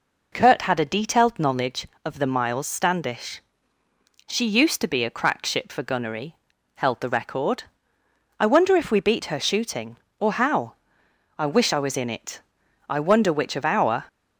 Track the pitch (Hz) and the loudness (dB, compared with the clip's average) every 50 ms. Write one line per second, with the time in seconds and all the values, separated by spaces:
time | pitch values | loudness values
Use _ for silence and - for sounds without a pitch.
0 | _ _ _ _ _ _ _ - 226 247 - - - - 180 156 156 - - 202 | _ _ _ _ _ _ _ 6 8 8 8 6 2 0 0 0 0 0 0 -4
1 | 214 - - 240 233 240 - - 160 139 127 123 123 127 - - - - _ _ | -2 2 4 4 4 4 2 0 0 0 0 0 -4 -4 -6 -10 -14 -14 _ _
2 | _ 156 147 147 143 131 131 127 120 117 120 131 147 - - - - 175 180 180 | _ -12 -4 -2 -2 0 0 0 0 0 -2 -4 -4 -6 -4 0 0 0 0 0
3 | - 123 120 - - - - - _ _ _ _ _ _ _ _ _ _ _ _ | -2 -6 -8 -8 -12 -14 -14 -14 _ _ _ _ _ _ _ _ _ _ _ _
4 | _ _ _ _ _ - - - 240 220 202 233 294 330 - - - 180 151 127 | _ _ _ _ _ -10 -6 -4 -2 0 2 2 2 2 0 -4 -4 -2 -2 -4
5 | 117 117 _ - - 156 - - - - - 139 - - - - 131 - 131 123 | -4 -4 _ -2 -2 -2 -2 -2 -8 -4 -4 -4 -6 -6 -10 -10 -6 -4 -4 -4
6 | 120 110 110 110 127 165 _ _ _ _ _ _ _ _ _ - - 135 117 _ | -4 -6 -8 -8 -10 -14 _ _ _ _ _ _ _ _ _ -2 -2 -2 -2 _
7 | - 123 123 117 104 - - 135 139 180 247 - - _ _ _ _ _ _ _ | -4 -2 -2 -4 -4 -4 -6 -4 -2 -2 -4 -4 -8 _ _ _ _ _ _ _
8 | _ _ _ _ _ _ _ _ 220 214 240 330 370 392 381 349 277 - 226 202 | _ _ _ _ _ _ _ _ 2 4 6 6 6 6 4 2 2 2 0 2
9 | - 208 233 - - - 160 139 - - 196 214 233 - - 123 110 113 117 _ | 2 2 0 0 -4 -6 -6 -4 -2 -2 -2 -2 -2 -4 -8 -10 -10 -12 -18 _
10 | _ _ _ _ 208 214 190 - 247 277 294 160 120 117 _ _ _ _ _ _ | _ _ _ _ -2 -2 0 0 0 0 0 -2 -4 -4 _ _ _ _ _ _
11 | _ _ _ _ _ _ _ - 156 143 147 240 - - 160 147 139 139 - 139 | _ _ _ _ _ _ _ -4 -4 2 2 2 2 2 0 -2 -2 -2 -4 -4
12 | 123 120 113 - _ - - - _ _ _ _ _ _ _ _ _ - 143 147 | -4 -4 -6 -8 _ -16 -16 -16 _ _ _ _ _ _ _ _ _ -4 -4 -2
13 | 151 170 208 226 214 185 156 147 135 - - 147 127 156 185 220 165 113 110 135 | 2 4 4 4 4 2 0 0 -2 -4 -4 -4 -2 0 0 2 2 0 0 -2
14 | - - _ _ _ _ _ | -6 -12 _ _ _ _ _